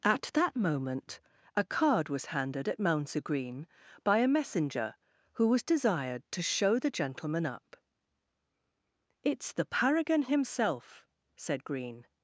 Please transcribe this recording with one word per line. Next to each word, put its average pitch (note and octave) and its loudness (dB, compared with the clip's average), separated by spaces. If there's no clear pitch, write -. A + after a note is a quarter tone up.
At - 2
that E4 0
moment C#3 -2
a G3+ 2
card A#3+ 2
was C#3 -4
handed C3+ -4
at - -4
Mounser D#3 0
Green C3+ -4
by G#3 4
a B3 4
messenger D3+ 0
who A3+ 2
was A#3+ 4
desired D3+ 0
to F3 -6
show G3+ 2
the C#4 0
gentleman D3+ -2
up. - -8
"It's - -2
the D3 -2
Paragon D#4 2
himself," B3 -2
said C3+ -4
Green. B2 -6